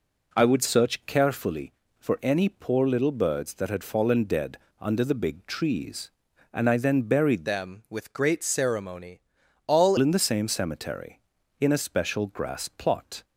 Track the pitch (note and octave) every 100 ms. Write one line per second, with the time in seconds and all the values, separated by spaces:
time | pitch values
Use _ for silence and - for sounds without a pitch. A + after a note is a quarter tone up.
0 | _ _ _ - A#2+ C3 - A#2+ A#2+ -
1 | - C#3+ C#3 B2+ G2 D2+ C#2 _ _ _
2 | - - - D3+ G3 _ - B2+ C3+ B2
3 | C#3 C3+ F2 D2 D2 - F#2+ G2 - A2
4 | A2+ A#2+ G#2 E2+ C#2 - _ _ G#2 A2
5 | B2+ C3+ F2 D#2 - - E3 G2 - -
6 | - _ _ _ _ - A#2+ A#2+ C3+ C#3
7 | A2 C3+ D3+ G#2 D#2 G2+ F#2 G2 _ A2
8 | - - C#3+ E3 - - B2+ A2 F#2+ F2+
9 | F2+ F2+ _ _ _ _ - D#3 F#3 G3
10 | C3+ F#3 - G#2+ A2 - F2 D2+ E2 G1+
11 | G1+ - _ _ _ _ C#3+ C#3+ - F#2
12 | E2+ G#2 G2+ - C2 C#2 - - - -
13 | _ - _